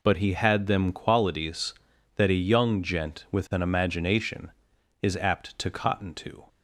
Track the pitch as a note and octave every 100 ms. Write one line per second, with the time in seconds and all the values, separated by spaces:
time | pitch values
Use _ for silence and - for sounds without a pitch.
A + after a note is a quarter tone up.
0 | G#2+ F2+ G2+ F2+ A2+ G#2+ G2 G2 F#2+ -
1 | - A#2 G2 D#2+ D#2+ D#2+ - - _ _
2 | _ - G2 F#2 F2+ A#2 A#2+ G#2 E2+ F2
3 | D#2 - - G2 - F#2 F2+ F2+ F#2 E2+
4 | F2 - - - - _ _ _ _ _
5 | G#2 F2+ G2 F2 - - F#2+ - - -
6 | F#2+ D2+ - - - _